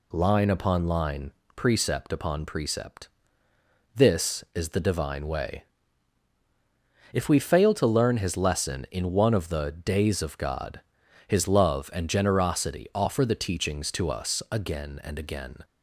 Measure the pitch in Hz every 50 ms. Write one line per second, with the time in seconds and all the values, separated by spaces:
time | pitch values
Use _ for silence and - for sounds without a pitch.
0 | _ _ - 80 87 95 104 104 101 101 95 87 - 101 90 87 85 85 85 85
1 | 80 73 71 69 69 69 _ _ _ _ _ - - 123 113 101 - - 73 69
2 | - - - - - 85 76 78 78 - - 82 76 - - - - - _ -
3 | - _ _ _ _ _ _ _ _ _ _ _ _ _ _ _ _ _ _ 113
4 | 139 107 85 - - - - - - _ _ 90 82 80 - 95 82 98 90 80
5 | 76 69 69 69 73 78 80 76 69 - - - _ _ _ _ _ _ _ _
6 | _ _ _ _ _ _ _ _ _ _ _ _ _ _ _ _ _ _ _ _
7 | _ - - 127 - - 156 143 - - 175 180 196 214 208 - - 117 110 113
8 | 117 123 123 113 98 92 - 92 92 92 90 - - - 65 65 65 _ - 92
9 | 90 90 90 98 104 117 113 98 85 82 85 78 73 73 76 85 - - 95 101
10 | 104 107 98 - 80 73 - - - 69 65 - - - - - _ _ _ _
11 | _ _ _ - _ - 110 92 - 95 98 101 95 80 71 69 69 - - 87
12 | 85 80 - 98 101 101 95 95 90 87 85 - - - - - - - _ 98
13 | 101 82 - - 135 113 107 - - - 90 80 - - 73 73 73 - - -
14 | 92 78 64 53 - - - - - _ 110 113 92 - 85 73 73 71 71 -
15 | - 80 78 76 76 73 76 71 67 65 - - - _ _ _